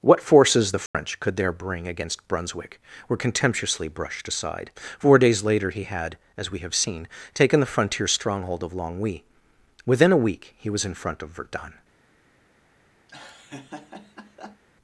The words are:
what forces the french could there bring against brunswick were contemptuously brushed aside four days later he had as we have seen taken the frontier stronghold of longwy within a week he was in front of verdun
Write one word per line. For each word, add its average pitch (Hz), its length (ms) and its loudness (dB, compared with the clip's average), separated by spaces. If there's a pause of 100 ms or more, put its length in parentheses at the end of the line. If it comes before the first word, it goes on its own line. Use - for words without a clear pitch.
what 139 220 6
forces 123 500 6
the 95 80 -2
french - 400 -8
could 95 160 -2
there 95 160 0
bring 87 380 -8
against 85 400 -8
brunswick 85 520 -6 (280)
were 117 80 -2
contemptuously - 720 -2
brushed 78 400 -10
aside 50 420 -8 (260)
four 139 220 8
days 117 240 6
later 104 280 2
he 101 120 -8
had 82 340 -8 (200)
as 92 140 -10
we 101 80 -8
have 87 140 -10
seen 82 360 -4 (240)
taken 147 260 4
the 135 60 2
frontier 107 420 -2
stronghold 90 560 -4
of 82 80 -8
longwy 90 520 -8 (640)
within 135 280 4
a 143 100 4
week - 340 -4
he - 120 -10
was 104 160 -4
in 95 80 -6
front 82 280 -8
of 80 100 -14
verdun - 480 -14 (3000)